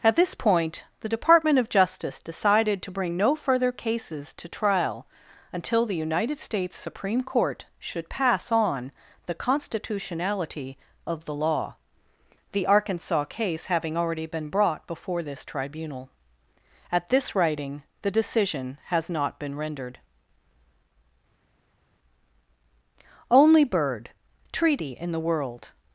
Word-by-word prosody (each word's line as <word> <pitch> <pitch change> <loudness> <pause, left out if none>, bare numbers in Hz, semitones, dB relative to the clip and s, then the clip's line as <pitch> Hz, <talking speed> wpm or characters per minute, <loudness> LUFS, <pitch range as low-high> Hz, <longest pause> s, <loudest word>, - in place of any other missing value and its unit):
At 225 0 +6
this 350 +2 +4
point 170 -7 +1 0.2
the 220 - -5
Department 310 +5 +6
of 240 - -1
Justice 185 -2 +2
decided 205 +3 +2
to 195 - -7
bring 180 -2 -3
no 215 +11 +4
further 255 -4 +2
cases 225 -12 -5
to - - -9
trial 195 -1 0 0.5
until 230 +7 +1
the 195 -5 -2
United 165 - -1
States 185 -4 -4
Supreme 225 +6 -3
Court 260 - -1
should - - -6
pass 250 -3 +1
on 140 - +1 0.3
the 175 - -3
constitutionality 195 - -3 0.3
of 165 -1 -4
the 150 - -5
law, 155 +1 -1 0.8
the 200 -2 0
Arkansas 190 -6 +2
case 175 -2 -4
having 165 -3 -1
already 165 -1 -1
been 155 -1 -6
brought 195 -3 +1
before 170 +1 -4
this 145 -3 -8
tribunal. 140 -1 -7 0.8
At 175 0 +1
this 265 -3 +2
writing 145 -5 0 0.2
the 200 - +1
decision 185 - 0
has 165 0 -1
not 150 -5 -2
been 145 -1 -6
rendered. 145 -4 -6 3.3
Only 300 +4 +9
Bird 250 - -1 0.4
Treaty 285 - +1
in 175 0 -4
the 165 -1 -3
World. 140 -8 -3
175 Hz, 125 wpm, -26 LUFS, 155-225 Hz, 3.3 s, Only